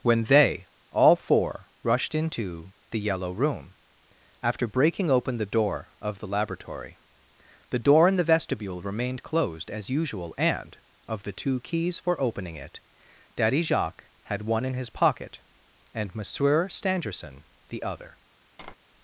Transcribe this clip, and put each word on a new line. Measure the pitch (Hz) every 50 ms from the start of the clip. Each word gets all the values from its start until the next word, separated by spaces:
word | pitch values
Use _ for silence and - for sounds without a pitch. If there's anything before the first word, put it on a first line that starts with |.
| -
When | 120 117 113 113
they, | 110 131 143 135 95 76 - - _ _ _ _ _
all | - 107 123 151 175
four, | - - - 151 113 92 78 - - - _ _ _ -
rushed | 117 120 127 - - -
into | 156 160 160 - - 107 92 87 85 82 92 - _ _ _
"The | - 110
Yellow | 101 104 95 92 92 90
Room", | 92 101 131 156 123 80 69 92 - _ _ _ _ _ _ _ - _ _ _ _ _
after | - 120 - - 123
breaking | 107 - 127 139 165 - - 185 160
open | 135 127 - - 123
the | 113 107
door | 101 - 113 107 98 82 71 - - _ _
of | - 107 104
the | - -
laboratory, | 95 101 104 107 101 95 - - - 76 67 62 67 78 _ _ _ _ _ _ _ _ _ - - - - _ _
the | -
door | 123 113 143 143 156 165
in | 185 196
the | 185 165
vestibule | 156 160 160 - - - 104 107 95 90 90
remained | 90 101 98 110 123 127 127 123
closed | - - - 165 143 92 80 80 - -
as | 107 107 104 -
usual | 127 151 165 - - 95 85 82 - -
and, | 151 170 110 65 50 - - - _ _ _ _ _
of | - 110 104
the | - 104 95
two | - - 139 131 123
keys | - - - 165 165 180 175 -
for | - 175 175 -
opening | 139 120 - - 95 87 80
it, | 76 69 - - - _ _ _ _ - - - - - _ _
Daddy | - 113 110 127 156
Jacques | 170 - 151 104 87 82 - - - - _ - _
had | - 107 101
one | 104 107 113 113 127
in | 131 131
his | 123 127 -
pocket, | - - 175 151 135 - 123 - - - _ _ _ _ _ _ _ _ _ _ -
and | 113 107 98 87
Monsieur | 110 104 - - - 139 139 143 156 180
Stangerson | 196 - - - 190 190 185 147 107 - - - 71 67 67 - - _ _ _ -
the | 117 107 -
other. | 104 90 - - - - _ _ _ _ _ _ _ _ - - - - _ _ _ _ _